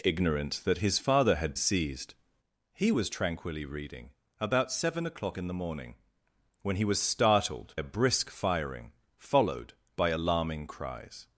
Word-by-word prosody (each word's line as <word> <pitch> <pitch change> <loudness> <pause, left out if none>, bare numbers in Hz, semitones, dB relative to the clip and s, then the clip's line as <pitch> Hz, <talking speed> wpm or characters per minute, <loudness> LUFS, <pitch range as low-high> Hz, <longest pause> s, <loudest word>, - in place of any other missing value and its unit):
Ignorant 80 -5 +1
that - - +2
his 100 -1 +3
father 135 +2 +5
had 75 -3 -4
seized, 75 -4 0 0.6
he 215 +4 +2
was - - +1
tranquilly 85 -5 -4
reading, 70 -4 -11 0.3
about 130 +4 +1
seven 165 +5 -1
o'clock 160 - -6
in 90 - -5
the 90 - -5
morning, 75 -9 -7 0.7
when 100 -1 -2
he 110 +2 +1
was 105 0 +2
startled 105 0 +3
a 80 - -2
brisk 130 - +2
firing, 75 -10 -3 0.2
followed - - +1 0.2
by 85 - +2
alarming 80 -2 -1
cries. - - -11
90 Hz, 140 wpm, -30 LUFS, 75-110 Hz, 0.7 s, father